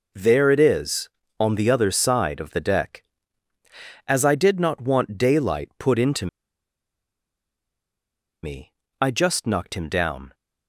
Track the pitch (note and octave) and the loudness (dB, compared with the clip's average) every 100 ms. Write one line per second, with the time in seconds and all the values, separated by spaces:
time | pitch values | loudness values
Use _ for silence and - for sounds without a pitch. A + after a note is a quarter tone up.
0 | _ G2 G#2 B2+ C#3 C#3 D3+ E2 D2 - | _ -2 2 4 4 6 4 4 -4 -8
1 | - _ _ _ A2 G#2+ G#2+ C3 G#2 - | -10 _ _ _ -2 2 0 2 0 0
2 | - B2 E2 D2 D#2 E2+ D#2+ F#2+ D2 - | 0 0 -2 -6 -8 -6 -2 -2 -2 -12
3 | _ _ _ _ _ _ _ - - - | _ _ _ _ _ _ _ -20 -20 -20
4 | - C3+ C#3+ C#3+ F#3+ F#3+ E3+ C#3+ B2 C3 | -2 2 2 4 2 2 -2 -2 0 0
5 | A2 G2 B2 D3+ A#2 D2 - _ C3+ A#2 | 0 -2 2 2 0 -4 -8 _ 0 2
6 | B2+ C#3+ F2+ _ _ _ _ _ _ _ | 0 -2 -8 _ _ _ _ _ _ _
7 | _ _ _ _ _ _ _ _ _ _ | _ _ _ _ _ _ _ _ _ _
8 | _ _ _ _ D#2 C2+ - _ _ _ | _ _ _ _ -12 -12 -16 _ _ _
9 | C3+ A#2 F3 - - G2 - - D#2 F#2 | -4 0 -2 -2 -4 -4 -4 -10 -4 -2
10 | E2 C2+ C2+ _ _ _ | -2 -6 -14 _ _ _